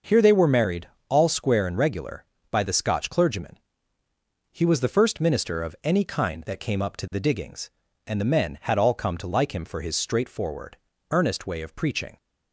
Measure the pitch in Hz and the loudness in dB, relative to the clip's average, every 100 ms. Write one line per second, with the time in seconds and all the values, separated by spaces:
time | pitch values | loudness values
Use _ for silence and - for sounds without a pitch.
0 | - 220 214 202 165 127 101 87 - _ | 4 6 8 6 6 4 2 -2 -10 _
1 | _ 139 165 - 135 113 92 87 147 92 | _ 2 4 0 2 2 2 0 -2 -2
2 | 65 - _ _ _ 107 98 - - 78 | -8 -12 _ _ _ -2 0 -2 0 -2
3 | - - 175 101 - - _ _ _ _ | -2 0 0 0 -10 -18 _ _ _ _
4 | _ _ _ _ _ - 170 151 123 - | _ _ _ _ _ -2 2 2 2 2
5 | 220 - 165 131 - 82 82 - 147 190 | 2 2 0 0 -2 -4 -6 -6 0 0
6 | 196 - 104 80 92 95 - 101 98 - | 0 -2 -4 -4 -10 -8 -4 -2 -2 -6
7 | 95 98 131 107 62 - - _ _ _ | -6 -2 -2 -4 -8 -14 -16 _ _ _
8 | - 104 110 156 85 71 - 104 113 120 | -6 -2 0 0 0 -6 -2 2 2 0
9 | 101 85 90 101 139 90 80 85 82 - | -4 -4 -4 -2 -2 -4 -8 -8 -6 -6
10 | - 117 127 - 90 69 - - _ _ | -2 -4 -4 -6 -6 -8 -14 -20 _ _
11 | _ 165 151 - - 82 80 - 156 - | _ 0 0 -2 -6 -6 -8 -4 -4 -4
12 | - - _ _ _ | -10 -16 _ _ _